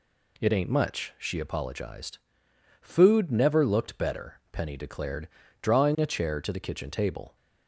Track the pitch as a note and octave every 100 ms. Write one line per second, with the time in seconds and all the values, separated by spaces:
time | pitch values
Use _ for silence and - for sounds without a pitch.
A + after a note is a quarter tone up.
0 | _ _ _ _ G#2+ G2+ F2+ C#3 - -
1 | - _ - D#2+ C#2+ D#2+ C2 B1+ A1+ G#1
2 | - - _ _ _ _ _ _ - -
3 | F#3+ A3 F3 A2+ C#3 D#3 C3+ G#2 - -
4 | D#2 - - - _ - D#2+ C#2 C#2+ -
5 | D2 D2 D#2+ _ _ _ - B2 D3 D3+
6 | D3+ - E2 D2+ F2 F2+ - - C#2 -
7 | G#2 D#2 - _ _ _